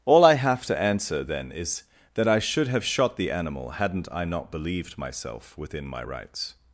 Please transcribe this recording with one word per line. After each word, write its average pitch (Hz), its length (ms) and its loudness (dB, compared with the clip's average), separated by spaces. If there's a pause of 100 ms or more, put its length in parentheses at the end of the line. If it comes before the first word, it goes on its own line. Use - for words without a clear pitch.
"All 165 200 10
I 160 80 10
have 127 320 0
to 98 140 -2
answer 98 440 0
then 67 280 -6
is, - 320 -6 (320)
that 113 120 2
I 110 120 4
should 143 280 0
have 123 160 -2
shot - 320 0
the 92 160 -2
animal 71 400 -4
hadn't 92 400 -4
I 87 140 -4
not 85 260 -4
believed 82 460 -6
myself 62 600 -10
within 76 280 -8
my 64 180 -8
rights." 60 540 -12 (180)